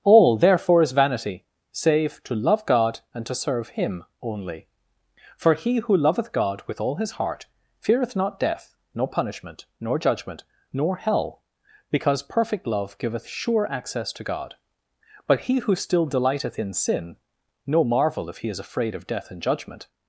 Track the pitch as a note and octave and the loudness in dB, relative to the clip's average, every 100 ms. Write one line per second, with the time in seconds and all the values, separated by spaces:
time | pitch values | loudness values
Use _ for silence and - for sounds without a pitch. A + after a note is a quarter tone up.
0 | G3+ A3 D3 A2+ F3 F3+ - E3+ D3+ C3 | 10 10 8 6 4 4 4 4 4 4
1 | C#3 A#2+ G#2+ F#2 _ _ _ - E3 D#3 | 2 0 -6 -8 _ _ _ 0 2 2
2 | D3+ - - A2 B2+ G#3+ - A#2+ A2+ A2+ | 0 -6 -6 -2 2 0 2 2 2 -2
3 | _ A#2+ A2+ C3 - B2 A#2 - D3+ F2+ | _ -12 -6 -4 -2 -4 -4 -4 -4 -4
4 | - _ A#2+ G#2+ F#2 E2 _ _ _ _ | -12 _ -8 -6 -8 -10 _ _ _ _
5 | _ _ - _ E3 D#3 A#3 B3 - F#3 | _ _ -20 _ 2 2 -2 -4 0 2
6 | C#3+ F3+ - B2 G2+ G2+ - A2 A2 D3+ | 2 0 -4 -2 -2 -4 -10 -4 -4 -4
7 | G#3+ - F#2 - - _ _ _ - B3 | -8 -4 -6 -6 -14 _ _ _ 0 0
8 | C4 F#3+ F#3+ - A2+ - - _ _ A2+ | 0 -4 -4 -2 -4 -4 -10 _ _ -6
9 | B2+ - A#2 - E2+ D#2+ - _ A2+ D3 | -4 -2 -4 -8 -14 -18 -20 _ -4 0
10 | C#3+ A2+ - E2 _ _ _ C3 D#3+ F#3 | 0 -2 -6 -14 _ _ _ -4 -4 -2
11 | G#3+ E3+ D#2 - _ _ _ _ _ C#3+ | -2 -2 -2 -10 _ _ _ _ _ -2
12 | D3+ C#3 - - A3+ G3 - G#2 G2+ - | 0 -2 0 0 0 -2 -2 -4 -4 -6
13 | A#2+ A2+ - - - A3+ G#3 C3+ - B2 | -4 -4 -8 -6 -2 0 0 -6 -6 -6
14 | A2 - G#2+ E2 C2+ - _ _ _ _ | -6 -8 -8 -6 -8 -16 _ _ _ _
15 | _ - - C3+ - B3+ - F#3+ - F3 | _ -18 0 0 2 -2 0 -2 2 0
16 | D#3 C3 B2+ C#3 B2 - G2+ - - F3 | 2 0 0 -2 -6 -6 -6 -4 -2 -2
17 | E2+ D#2 _ _ _ _ - D#3+ B2 A#2+ | -4 -16 _ _ _ _ 0 0 2 2
18 | D#3 D3+ E2 - A2 F#2+ - - A2+ F#2 | 0 -2 -8 -6 -8 -8 -8 -4 -4 -6
19 | F#2 G#2+ - F2+ C#3 C3+ - D2 - _ | -8 -8 -8 -6 -4 -4 -6 -16 -20 _